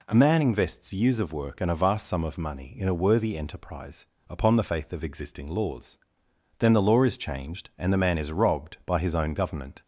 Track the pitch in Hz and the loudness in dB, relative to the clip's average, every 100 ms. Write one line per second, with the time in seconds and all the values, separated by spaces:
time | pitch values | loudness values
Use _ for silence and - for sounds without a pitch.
0 | - 113 143 160 143 104 90 - - 95 | 4 4 6 6 2 2 0 -4 -8 0
1 | 120 117 85 76 69 - 90 82 92 107 | 0 2 -2 -4 -8 -4 -2 2 0 0
2 | - 87 80 76 78 69 67 - 95 85 | -2 -2 -2 -4 -8 -8 -12 -4 -2 0
3 | 95 113 110 80 76 - - - - - | 2 2 0 -6 -8 -10 -12 -14 -12 -16
4 | - _ _ - 110 117 104 82 - 80 | -20 _ _ 0 4 4 2 -4 -4 -8
5 | 78 71 71 - 73 92 95 64 - - | -8 -8 -12 -10 -6 -4 -4 -6 -12 -18
6 | _ _ _ _ _ _ 117 113 98 117 | _ _ _ _ _ _ 4 6 6 6
7 | 131 - - 69 69 85 - - 90 95 | 4 0 -6 -6 -8 -10 -14 -4 0 2
8 | 92 82 73 80 107 76 73 - - 87 | 2 0 -2 0 2 0 -6 -16 -2 0
9 | 87 82 78 78 92 76 67 - | 0 0 -2 -2 -4 -6 -10 -16